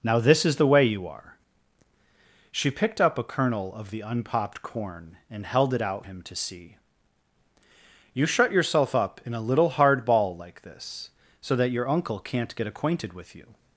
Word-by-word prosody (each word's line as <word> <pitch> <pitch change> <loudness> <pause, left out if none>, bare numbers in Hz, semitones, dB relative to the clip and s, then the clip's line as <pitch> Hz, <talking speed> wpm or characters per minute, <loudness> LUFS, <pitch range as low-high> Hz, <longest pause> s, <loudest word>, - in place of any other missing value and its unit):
Now 115 0 +2
this 155 +7 +6
is 155 -4 +3
the 150 0 +4
way 140 0 +8
you 105 -7 -1
are." - - -17 1.1
She 140 - 0
picked 215 - -2
up 160 -3 +4
a 120 - -2
kernel 110 -8 -3
of 110 -2 -13
the 110 0 -8
unpopped 120 +2 -5
corn, 85 -5 -11
and 105 -2 -11
held 130 +3 +1
it 120 - -1
out 100 -2 -5
him 95 -2 -16
to 90 - -15
see. 85 +1 -8 1.4
"You 135 +4 +1
shut 240 +6 +3
yourself 165 -7 +2
up - - -1
in 120 -1 -7
a 115 - -5
little 150 +9 +3
hard 140 -4 +4
ball 110 -6 +3
like 85 0 -18
this, - - -12 0.3
so 135 - -2
that 125 0 +1
your 120 +1 -3
uncle 140 - -1
can't 120 +3 -5
get 115 - -5
acquainted 150 - -4
with 90 -1 -17
you. - - -22
120 Hz, 185 wpm, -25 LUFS, 100-140 Hz, 1.4 s, way